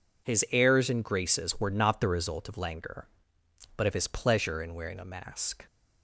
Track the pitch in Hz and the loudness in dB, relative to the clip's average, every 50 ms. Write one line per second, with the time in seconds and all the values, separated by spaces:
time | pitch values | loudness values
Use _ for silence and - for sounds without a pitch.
0 | _ _ _ _ _ - 117 107 - - - 123 123 131 135 131 127 127 123 117 | _ _ _ _ _ 0 0 0 0 2 4 4 6 6 6 6 4 2 0 -2
1 | 107 - 104 95 90 87 - - 82 87 - - 110 101 98 104 110 107 107 - | 0 0 0 0 2 0 -2 -2 -2 -4 -4 -2 -2 0 2 4 4 2 4 2
2 | 120 98 87 87 87 87 76 80 - - - 87 87 85 80 82 - - - - | 2 2 2 0 0 -2 -4 -6 -8 -8 -8 -6 -6 -6 -6 -8 -10 -10 -12 -12
3 | - _ _ _ _ _ _ _ _ _ _ _ - - - - 104 104 - 90 | -16 _ _ _ _ _ _ _ _ _ _ _ -20 -16 -4 0 0 0 0 0
4 | - - - - - 127 113 104 - 95 80 80 82 85 85 82 82 82 92 92 | -2 -2 -4 0 2 4 4 4 2 -2 -4 -6 -6 -6 -8 -8 -8 -8 -8 -10
5 | 92 92 90 90 - - - - - - - - - _ _ _ _ _ _ _ | -12 -10 -12 -12 -12 -12 -10 -8 -6 -6 -8 -10 -16 _ _ _ _ _ _ _